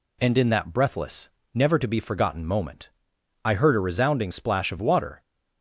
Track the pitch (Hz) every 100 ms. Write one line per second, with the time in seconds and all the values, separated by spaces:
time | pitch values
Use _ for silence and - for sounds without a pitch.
0 | _ _ 123 120 120 107 80 87 135 95
1 | 73 - - _ _ 113 143 165 113 113
2 | - 110 101 80 80 104 78 - - _
3 | _ _ _ _ 110 98 151 113 92 87
4 | 135 143 95 - 117 95 90 85 113 175
5 | 82 - _ _ _ _